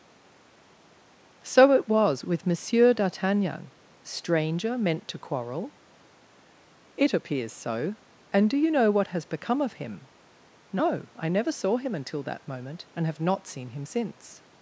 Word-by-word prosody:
"So 265 +2 +8
it 260 - +4
was 210 - +3
with 175 +1 -3
Monsieur 235 +8 +5
d'Artagnan 195 -3 -1 0.3
stranger 170 +8 -1
meant 170 -8 -1
to - - -7
quarrel?" 145 - -7 1.2
"It 280 -7 +3
appears 135 -9 -3
so." 120 - -5 0.4
"And 200 +2 +4
do 280 - +1
you 320 +2 +3
know 240 -8 +5
what 205 -1 +2
has 175 -4 -5
become 240 - -2
of 260 - -3
him?" - - -12 0.6
"No, 335 -2 -1
I 160 - -4
never 205 - +1
saw 230 -4 0
him 255 -4 -5
until 145 -1 -6
that - - -9
moment, 135 +4 -11
and 165 -2 -2
have 160 0 -5
not 185 +4 -1
seen 125 -3 -11
him 140 +3 -10
since." 230 +8 -7
190 Hz, 150 wpm, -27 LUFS, 155-235 Hz, 1.2 s, So